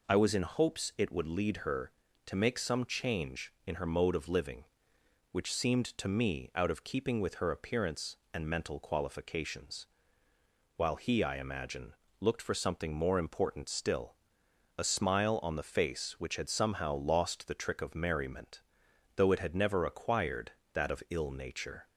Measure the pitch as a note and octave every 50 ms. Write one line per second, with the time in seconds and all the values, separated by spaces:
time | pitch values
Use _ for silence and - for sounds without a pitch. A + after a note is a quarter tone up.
0 | _ - G2+ G#2 G#2+ G2+ G2+ G2 F2 - - - D#3+ D#3+ - - - - - -
1 | G2+ - - F2 D#2+ D#2 E2 F#2 G#2 G#2 G2+ - - D#2 C#2 C2 B1+ - _ _
2 | _ _ _ _ _ - - F#2+ G#2+ B2 B2+ - - - A#2+ B2+ B2 - - -
3 | - B2+ A2+ F#2 D2+ C2 C2 - - - _ _ _ - F2 F2 F2+ E2 E2 E2+
4 | F2+ F2+ E2+ E2 D#2 E2+ F2 F2+ D2+ C#2 A#1+ B1 C#2+ _ _ _ _ _ _ _
5 | _ _ _ _ _ _ - F#2 - - - - - B2 B2 B2 A#2 - - -
6 | - G2+ G2 A2 B2 G#2 D#2+ C2 B1+ - _ F2 F2+ E2+ D#2+ - _ - - C3+
7 | - C#3 A#2+ A2 G2 E2 - - F#2 E2+ D2+ - - - B2 A#2+ G#2 E2 D#2 -
8 | - - - _ _ _ - E2+ D#2+ D#2 D#2+ E2 - - D2+ C#2+ - - D#2+ D2+
9 | C#2+ C#2 - - - - - E2+ D2 - - - - - - - - _ _ _
10 | _ _ _ _ _ _ _ _ _ _ _ _ _ _ _ - E2+ D#2 D#2 -
11 | - - B2 A2 E2+ C#2 C2+ C2+ C2+ C2 C2+ C2+ B1+ - - C2 A#1+ A1+ - _
12 | _ _ _ _ F#2+ G#2+ - - - - G2+ - - F#2+ F2+ - - D#2+ D2+ D#2
13 | E2 F2+ F#2+ F#2 E2 D#2 - - G2 D#2+ - D2+ C#2 - - - - G#2 F2 C2
14 | A#1+ - _ _ _ _ _ _ _ _ _ _ _ _ _ - F2 - - -
15 | G#2 F#2 F#2+ G2 G#2 A2 A2 - - E2+ D#2+ D2 C#2+ - - G2 F2 C#2 B1 -
16 | - - - _ F2 D#2+ - - - - - - A2 A2 G2+ - E2 D2+ D2 C#2+
17 | C#2 D2 D#2+ E2+ E2+ - - - - - - - - - - - D#2 D2+ - D#2+
18 | E2 F2 E2 D2 C#2 C2 C2 - A1+ _ - - _ _ _ _ _ _ _ _
19 | _ _ _ - G2 F#2+ F#2+ F2 F#2+ E2 D#2 F#2 G#2 G2+ G2+ F#2 E2 D2 - -
20 | - - A#2 A2+ F2+ C#2+ B1+ A#1 A1+ - - _ _ _ _ - D2+ C#2+ C#2+ -
21 | - _ F2 E2 D#2 C#2 C2+ C2 C2 B1+ A#1+ - - C#2 - - - _ _